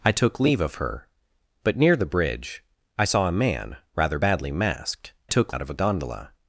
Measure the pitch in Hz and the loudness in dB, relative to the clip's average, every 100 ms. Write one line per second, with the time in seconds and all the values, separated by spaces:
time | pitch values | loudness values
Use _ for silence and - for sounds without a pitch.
0 | 107 104 117 - 131 123 76 - 62 - | 2 2 0 2 2 2 -2 -2 -6 -6
1 | _ _ _ _ _ _ - 120 160 156 | _ _ _ _ _ _ -2 4 4 4
2 | 85 87 76 60 - - _ _ _ - | 0 0 0 -2 -10 -16 _ _ _ -2
3 | 104 110 92 90 127 65 53 - _ - | 2 2 2 2 0 -2 -8 -14 _ -2
4 | 80 76 98 90 69 76 104 71 53 - | 0 2 2 0 -2 -2 -2 -2 -8 -10
5 | - _ _ 123 - - 69 71 98 95 | -16 _ _ 0 0 -4 -8 -2 0 0
6 | 64 52 50 _ | -4 -10 -14 _